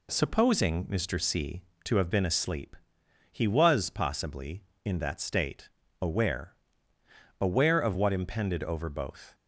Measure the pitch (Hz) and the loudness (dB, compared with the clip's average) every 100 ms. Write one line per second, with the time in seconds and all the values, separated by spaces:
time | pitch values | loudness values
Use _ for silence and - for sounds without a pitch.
0 | - - 147 - 247 220 90 82 90 98 | -6 0 2 4 4 4 2 0 -2 -4
1 | - 85 - 87 71 90 - _ - 107 | -2 -2 -2 -2 -4 -8 -14 _ 0 0
2 | 90 101 90 - - 78 - - _ _ | 2 2 2 0 -2 -6 -8 -18 _ _
3 | _ _ _ - 110 117 170 131 87 - | _ _ _ -2 2 6 6 4 0 -2
4 | 76 69 78 69 69 90 _ _ 104 90 | -2 -2 -6 -6 -8 -10 _ _ -4 -2
5 | 73 71 - 101 71 - - _ _ _ | -2 -6 -2 -2 -2 -6 -20 _ _ _
6 | 87 90 107 64 71 _ _ _ _ _ | -2 0 0 -2 -8 _ _ _ _ _
7 | _ - - _ 98 98 151 165 110 90 | _ -20 -20 _ 0 2 2 2 0 2
8 | 101 95 90 107 101 85 - 82 80 73 | 2 2 -2 -2 -2 -2 -2 -4 -4 -4
9 | 67 - - _ | -6 -8 -20 _